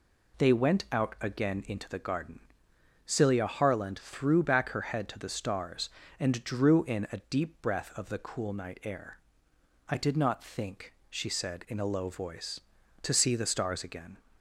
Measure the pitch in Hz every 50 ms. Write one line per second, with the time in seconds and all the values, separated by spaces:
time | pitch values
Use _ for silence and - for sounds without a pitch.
0 | _ _ _ _ _ _ - - 143 131 127 113 127 143 185 190 - - 131 113
1 | 110 - - - - 104 95 - 110 98 95 98 98 - 104 98 - - - 92
2 | - - 92 85 80 82 82 - - _ - _ _ _ _ _ _ _ _ _
3 | _ - - - 151 135 131 120 110 101 - - 143 139 127 110 101 98 98 -
4 | - - - - 139 139 156 170 156 - 131 127 127 - - 110 - - - 113
5 | 101 - - 104 - 95 - - - 120 104 95 87 85 - - - - - -
6 | - - - - 147 131 127 120 - - 131 123 131 147 160 165 - 127 117 104
7 | 101 - - 98 _ _ - 135 165 160 - _ - 117 98 90 - - - -
8 | 98 - 104 98 - - - 127 110 104 101 101 92 90 92 - - 110 95 82
9 | 80 - - - _ _ _ _ _ _ _ _ _ _ _ _ _ - 143 123
10 | - 147 139 156 147 127 110 - - - - - 110 95 98 _ - - _ _
11 | _ _ - - - 107 - - - 95 87 87 - - 110 104 101 101 101 95
12 | 92 90 87 - 95 85 82 80 - - - - _ _ _ _ _ _ _ -
13 | - - 139 - - 131 120 113 110 - - - 98 92 90 - - 87 - 85
14 | 82 90 98 - _ _ _ _